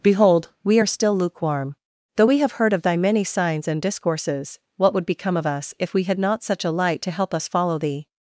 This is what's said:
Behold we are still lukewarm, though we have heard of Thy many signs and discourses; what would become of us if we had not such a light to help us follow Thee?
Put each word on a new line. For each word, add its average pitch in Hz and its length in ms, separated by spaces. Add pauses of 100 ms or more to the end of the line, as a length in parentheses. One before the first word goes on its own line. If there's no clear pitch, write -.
Behold 190 460 (140)
we 214 160
are 220 80
still 208 300
lukewarm, 151 600 (400)
though 220 120
we 277 120
have 285 160
heard 220 200
of 170 100
Thy 175 120
many 196 280
signs 170 440
and 156 140
discourses; 156 800 (160)
what 196 180
would 185 120
become 185 300
of 156 100
us 143 340
if 180 120
we 190 120
had 185 160
not 202 240
such - 200
a 170 60
light 170 320
to 180 100
help 185 220
us 160 160
follow 175 300
Thee? 147 280 (180)